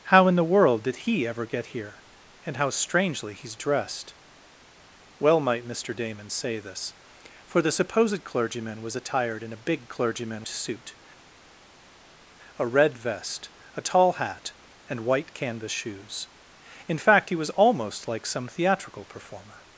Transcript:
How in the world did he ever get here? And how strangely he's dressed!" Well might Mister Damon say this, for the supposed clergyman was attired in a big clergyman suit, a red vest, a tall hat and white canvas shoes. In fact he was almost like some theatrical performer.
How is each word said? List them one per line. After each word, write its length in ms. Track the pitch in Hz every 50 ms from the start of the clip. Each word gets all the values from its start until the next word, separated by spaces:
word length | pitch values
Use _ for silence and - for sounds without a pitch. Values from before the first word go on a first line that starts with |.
| -
How 220 | - 190 190 185
in 80 | 185 180
the 80 | 175 165
world 400 | 160 180 202 190 139 120 110 107
did 140 | 131 123
he 300 | - - 226 233 175 120
ever 180 | 117 117 117 117
get 220 | 110 - 123 117
here? 360 | - - 120 104 104 101 - - - - - - - - - -
And 120 | 170 131
how 120 | 120 143 135
strangely 640 | - - - - - 175 196 185 139 - - 107 101
he's 200 | - - 117 107
dressed!" 600 | - - 147 143 131 101 - - - - - - - - - - - - - - - - - - - - - - - - - - -
Well 200 | 143 147 165 160
might 260 | 143 127 117 117 120
Mister 280 | 120 120 - - - 113
Damon 380 | 101 117 110 110 104 107 101
say 280 | - - - 127 113 107
this, 360 | 101 98 92 - - - - - - - - - - - - - -
for 160 | - - 175
the 100 | 151 160
supposed 520 | 139 - 180 - - 220 233 214 202 165 -
clergyman 580 | - - 127 117 113 - 120 110 113 107 110
was 140 | 113 113 110
attired 480 | 127 - - - 131 123 117 110 110 113
in 100 | 113 113
a 140 | 110 -
big 200 | - 165 143 123
clergyman 580 | - - - 123 117 110 - 120 110 110 107 110
suit, 480 | - - - - - 113 - - - - - - - - - - - - - - - - - - - - - - - - - - - - - - - - - - - - -
a 80 | 139
red 300 | 117 120 139 151 156 131
vest, 520 | 117 113 120 104 92 - - - - - - - - - - -
a 60 | -
tall 320 | - - - 185 185 180 170
hat 400 | - 135 104 92 - - - - - - - - - - -
and 160 | 139 117 110
white 280 | 120 131 139 165 - -
canvas 380 | - 151 123 113 113 110 107
shoes. 560 | - - - 117 101 95 104 110 - - - - - - - - - - - - - - -
In 120 | - 170 151
fact 320 | - 214 208 190 - -
he 40 | 185
was 140 | 160 156 147
almost 560 | - - 202 240 233 139 110 101 - - -
like 200 | - 117 110 -
some 200 | - - 139 123
theatrical 580 | 120 - - 165 185 196 - - - - - 98
performer. 600 | - - 107 - - 107 95 98 107 104 - - - -